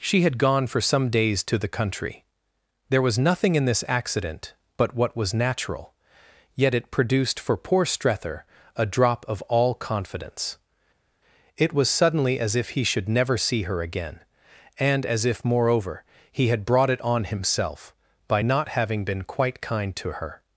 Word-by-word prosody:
She 190 -3 +4
had 150 -9 +2
gone 135 0 +4
for 120 0 -2
some 135 0 +2
days 110 -5 +2
to 115 +5 -1
the 105 - -3
country. 105 -1 -5 0.6
There 130 -1 +4
was 125 +3 +2
nothing 180 +2 +3
in 150 -3 +3
this 120 -5 +2
accident 110 -9 -3 0.2
but - - 0
what 120 0 0
was 110 -5 -1
natural; 120 +2 -3 0.6
yet 135 0 +3
it 120 -1 -1
produced 130 -1 +1
for - - 0
poor 185 -1 +1
Strether - - -1 0.3
a 115 -1 0
drop 120 +3 +2
of 110 -3 -5
all 120 +1 +2
confidence. 105 -5 -6 1.0
It 155 +1 +2
was 140 -3 +3
suddenly 150 -7 +3
as 110 -2 -1
if 120 -1 -1
he 135 - -2
should 100 -1 0
never 125 +2 +2
see 115 -2 +1
her 90 -1 -3
again, 85 -1 -7 0.6
and 135 0 +2
as 115 -2 0
if 120 0 -1
moreover 120 -4 +1 0.3
he 130 - +1
had 115 -3 0
brought 130 +4 +4
it 125 - -3
on 120 -1 0
himself 95 0 -2 0.4
by 105 0 +2
not 135 +6 +1
having 110 -5 -2
been 95 -1 -4
quite 130 +5 -2
kind 100 -5 -4
to - - -5
her. - - -9
120 Hz, 170 wpm, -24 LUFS, 110-130 Hz, 1.0 s, She